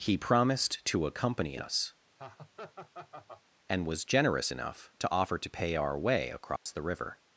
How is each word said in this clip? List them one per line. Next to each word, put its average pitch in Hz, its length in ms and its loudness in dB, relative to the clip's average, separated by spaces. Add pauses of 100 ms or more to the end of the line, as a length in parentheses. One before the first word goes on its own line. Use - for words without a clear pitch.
He 98 160 4
promised 127 680 4
to 85 200 2
accompany 76 540 -2
us, - 340 -4 (1800)
and 92 180 0
was 80 160 -2
generous 127 480 4
enough - 480 -8
to - 140 -2
offer 92 260 2
to - 140 -6
pay 85 240 -2
our 71 240 0
way 80 320 2
across - 400 -6
the 78 100 -6
river. 80 400 -4 (160)